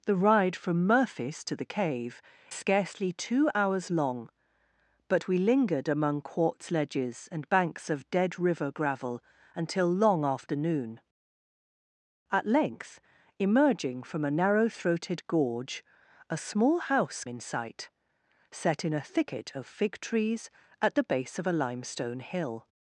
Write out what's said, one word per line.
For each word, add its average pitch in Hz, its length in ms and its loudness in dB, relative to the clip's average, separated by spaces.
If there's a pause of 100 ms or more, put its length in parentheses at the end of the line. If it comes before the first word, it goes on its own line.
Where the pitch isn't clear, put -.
The 208 80 4
ride 190 400 6
from 175 320 0
Murphy's 208 560 2
to - 120 -4
the 135 100 -6
cave 127 580 -4 (300)
scarcely 196 580 0
two 277 420 0
hours 190 360 0
long, 131 400 0 (800)
but 185 180 2
we 185 80 2
lingered 190 540 2
among 147 320 2
quartz - 500 -2
ledges 139 580 -2
and 156 200 -8
banks 180 400 2
of 143 200 -4
dead 180 300 0
river 170 320 0
gravel 135 540 -4 (320)
until 175 320 0
long 185 360 4
after 139 320 -2
noon. 143 440 -2 (1300)
At 196 140 0
length 226 560 -2 (380)
emerging 196 640 2
from 151 200 -4
a 143 60 0
narrow 202 380 2
throated 170 580 -2
gorge, 131 580 -2 (460)
a 160 80 -2
small 262 400 2
house 269 500 -2
in 120 140 -10
sight - 480 -8 (600)
set - 340 -2
in 156 80 0
a 147 80 -2
thicket - 540 -4
of 131 120 -8
fig - 320 -4
trees 220 500 -2 (320)
at 220 140 2
the 294 80 4
base 131 340 -2
of 180 80 -4
a 180 80 2
limestone 127 680 -4
hill. 123 480 -6 (180)